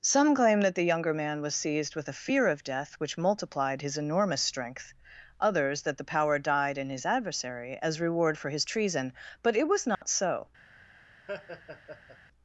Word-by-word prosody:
Some 290 +2 +6
claim 225 -6 +5
that 195 -2 +3
the 175 -1 +2
younger 165 -1 +1
man 150 -1 -3
was 150 -1 -3
seized 150 0 -1
with 155 -1 -7
a 135 - -9
fear 270 -1 +2
of 145 -1 0
death 135 +1 -6
which 155 0 -6
multiplied 160 -8 -1
his 145 +1 -3
enormous 160 0 +1
strength, 125 -1 -3 0.4
others 145 -8 +1
that 150 -3 -3
the 145 - -10
power 150 -2 +3
died 140 -1 +1
in 135 0 -5
his 130 -2 -8
adversary 130 - -3
as 160 0 -2
reward 170 -1 +2
for 150 -2 -7
his 150 0 0
treason; 180 - -1 0.3
but 235 -1 +3
it 305 - +3
was 410 +2 +2
not - - -2
so. - - 0
150 Hz, 175 wpm, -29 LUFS, 140-180 Hz, 0.4 s, Some